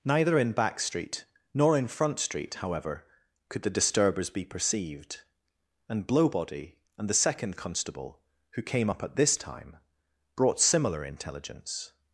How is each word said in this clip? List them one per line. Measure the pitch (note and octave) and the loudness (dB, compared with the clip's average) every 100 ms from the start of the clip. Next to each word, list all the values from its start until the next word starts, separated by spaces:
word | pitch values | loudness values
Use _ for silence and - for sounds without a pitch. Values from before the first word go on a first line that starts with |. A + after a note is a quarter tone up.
Neither | C#3 D3+ E3 D#3+ | 2 2 4 4
in | A#2 | 2
back | G#2+ A2 - | 2 0 0
street | - F2 - - - _ _ | -4 -4 -6 -10 -12 _ _
nor | C3+ D3+ D3 | 4 4 4
in | A#2+ | 0
front | - D3+ C#3 | -2 -2 0
street, | - D2+ - | -4 -4 -8
however, | - F#2+ E2 D#2 D2+ _ _ _ _ _ | -6 -4 -4 -4 -8 _ _ _ _ _
could | G2 | -4
the | G#2+ G2 | -2 2
disturbers | - - G2+ F#2 F2 | 2 4 4 4 -4
be | G2 | -6
perceived, | F2+ F2 - A2 E2+ C#2+ D2 - _ _ _ _ _ _ - | -8 -4 -2 -2 -4 -10 -12 -14 _ _ _ _ _ _ -6
and | A2 F#2+ | -4 2
Blowbody | C3+ E3 F2+ E2 D2 D#2 _ _ - | 4 4 2 -4 -8 -12 _ _ -8
and | G#2 | 0
the | |
second | G#2 D#3+ D3 G#2 | 2 2 0 -6
constable, | F2+ F2+ F2 - C#2 C2+ - _ _ _ | -6 -6 -6 -6 -8 -12 -14 _ _ _
who | - | -10
came | - B2+ G#2+ | -2 0 2
up | - | 0
at | - - | -4 2
this | D3 - | 2 2
time, | - - C#2 D#2 _ _ _ _ _ - | -4 -12 -16 -20 _ _ _ _ _ 2
brought | B2+ - | 2 6
similar | - E3+ B2+ D#2 | 4 4 2 -2
intelligence. | C#2 C#2+ - C#2+ - - - - - _ _ | -6 -8 -10 -10 -12 -14 -10 -10 -12 _ _